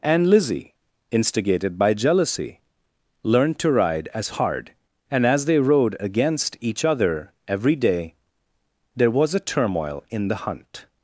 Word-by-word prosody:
And 165 +4 +3
Lizzie, 210 -2 +3 0.4
instigated 100 -5 0
by 100 +2 +4
jealousy, 160 - 0 0.6
learned 130 +8 +2
to 160 - +2
ride 80 - +1
as - - -5
hard, - - -3 0.4
and 125 -3 +2
as 140 +3 +3
they 160 -1 +3
rode 130 -6 +3
against 120 +10 -1
each 115 +6 -2
other 95 - -1
every 115 +11 +1
day, 85 - -1 0.8
there 120 -2 +4
was 150 +8 +1
a 195 - +1
turmoil 80 - -3
in 105 -3 -4
the - - -4
hunt. - - -10
120 Hz, 140 wpm, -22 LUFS, 100-150 Hz, 0.8 s, by